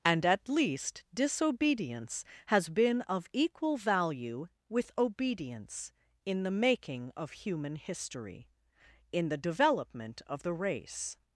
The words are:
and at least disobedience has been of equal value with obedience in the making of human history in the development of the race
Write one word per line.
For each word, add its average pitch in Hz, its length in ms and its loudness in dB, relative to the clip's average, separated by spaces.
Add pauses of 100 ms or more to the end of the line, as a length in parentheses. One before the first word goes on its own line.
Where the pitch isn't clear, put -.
and 170 220 4
at 185 240 4
least 254 540 0 (100)
disobedience 247 1120 0 (220)
has 190 220 4
been 240 340 4
of 185 300 -2
equal 311 440 0
value 160 680 0 (200)
with 233 300 -2
obedience 202 960 -4 (320)
in 190 180 0
the 190 80 0
making 190 640 0
of 151 160 -6
human 151 440 -4
history - 720 -10 (640)
in 170 180 0
the 151 80 0
development 156 920 0
of 139 160 -6
the 175 100 -2
race 165 640 -4 (180)